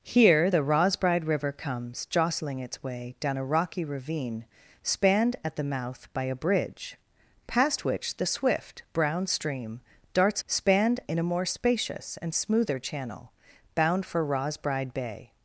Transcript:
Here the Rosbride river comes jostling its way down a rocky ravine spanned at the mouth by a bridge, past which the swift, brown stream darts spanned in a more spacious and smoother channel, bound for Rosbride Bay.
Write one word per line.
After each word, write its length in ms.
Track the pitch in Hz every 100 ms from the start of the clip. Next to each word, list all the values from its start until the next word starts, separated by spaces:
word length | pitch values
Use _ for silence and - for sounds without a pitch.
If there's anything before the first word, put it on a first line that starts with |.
Here 460 | - 247 214 156 180
the 160 | 180
Rosbride 640 | 139 151 185 - 185 175 160
river 240 | 151 143
comes 540 | - 151 123 120 120
jostling 540 | - 170 165 - 151 131
its 240 | 123 -
way 320 | 135 123 123 -
down 180 | 143 135
a 80 |
rocky 380 | 135 156 175 -
ravine 640 | 156 139 131 160 127 113 113 _ - _
spanned 540 | - - 190 202 240 -
at 140 | 160 -
the 60 |
mouth 440 | 143 135 123 127 -
by 100 | 139
a 140 | 131 127
bridge, 600 | 165 196 107 - - - _ _ _ _ -
past 360 | 240 294 -
which 340 | 143 104 - -
the 80 |
swift, 580 | 185 - 262 - - - _
brown 340 | - 151 170 190
stream 540 | - 156 135 113 117 _ - _
darts 280 | - 190 -
spanned 540 | - - - 190 220 240 -
in 120 | 165
a 100 | 170
more 180 | 175 185
spacious 720 | - 240 233 - - - -
and 120 | 165
smoother 440 | - - 220 226 131
channel, 540 | - 147 123 101 - _ - - _
bound 320 | - 160 185 185
for 200 | 170 151
Rosbride 680 | 135 139 147 147 135 135
Bay. 360 | 135 123 95 - _